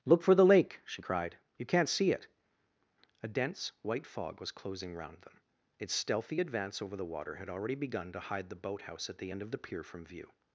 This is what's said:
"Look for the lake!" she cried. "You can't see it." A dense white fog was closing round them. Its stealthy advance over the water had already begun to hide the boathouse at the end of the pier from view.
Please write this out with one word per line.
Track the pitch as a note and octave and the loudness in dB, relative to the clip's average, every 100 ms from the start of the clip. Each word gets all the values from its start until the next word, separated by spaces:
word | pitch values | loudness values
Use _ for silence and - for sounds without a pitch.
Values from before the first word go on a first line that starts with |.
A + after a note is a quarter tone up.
"Look | - E3+ | 6 6
for | - | 8
the | F#3+ | 10
lake!" | F#3 F#3+ - - | 10 10 6 -6
she | - - | -14 -12
cried. | - F#2 F2 - _ _ | -2 -2 -2 -8 _ _
"You | A#2+ | 2
can't | F3 D#3 | 2 4
see | - F#3+ | 2 2
it." | - - _ _ _ _ _ _ _ _ _ | 2 -4 _ _ _ _ _ _ _ _ _
A | A2+ | -4
dense | A2 C3 F#3+ - _ | -2 -2 -4 -12 _
white | G#2 A2 - | -4 -4 -4
fog | - E2 - | -6 -6 -6
was | F#2 | -12
closing | - G2+ F#2+ F#2 E2+ | -10 -8 -8 -8 -10
round | D#2 E2 | -12 -14
them. | - - _ _ _ _ | -20 -20 _ _ _ _
Its | G2 | -6
stealthy | - - G#2+ - D#3 | -4 0 -2 0 -4
advance | F3 A#2 G2 - | -2 -2 -4 -6
over | G2 G2 | -8 -6
the | F2 | -6
water | D#2 D2+ D#2+ | -6 -8 -8
had | F#2 | -8
already | F#2 A2 C#3 | -4 -4 -4
begun | C#3 A2 F2+ | -4 -4 -6
to | F2+ | -10
hide | - G2 F#2 | -6 -6 -6
the | F2+ | -8
boathouse | G2 G2 - E2+ - | -6 -8 -8 -10 -10
at | G2 | -8
the | F#2 | -8
end | F#2+ | -6
of | G#2 | -6
the | B2 | -8
pier | - F2+ | -6 -8
from | D2+ F2 E2 | -8 -14 -12
view. | F2 - _ _ | -14 -14 _ _